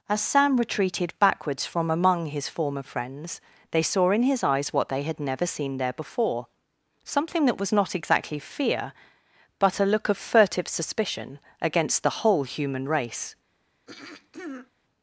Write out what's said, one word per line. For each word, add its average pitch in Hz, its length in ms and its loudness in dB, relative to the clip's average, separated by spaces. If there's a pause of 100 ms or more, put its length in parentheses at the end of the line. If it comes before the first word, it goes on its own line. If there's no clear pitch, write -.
As 214 100 0
Sam 277 380 4
retreated 190 600 0
backwards - 480 2
from 165 240 -2
among 170 360 2
his 143 220 -6
former 143 320 -4
friends 135 580 -8 (300)
they 160 140 2
saw 180 260 2
in 214 140 2
his 262 200 2
eyes 143 300 0
what 139 160 2
they 139 140 -2
had 156 160 -4
never 139 260 -2
seen 139 320 -4
there 127 160 -2
before, 151 540 -2 (560)
something 320 420 0
that 254 140 2
was 196 120 -2
not 202 220 2
exactly 160 460 0
fear, 135 540 -4 (680)
but 196 200 2
a 202 60 4
look 208 240 2
of 202 80 2
furtive - 500 4
suspicion - 720 -6 (220)
against 156 400 0
the - 200 -2
whole 185 220 4
human 135 440 -4
race. 139 480 -4 (1700)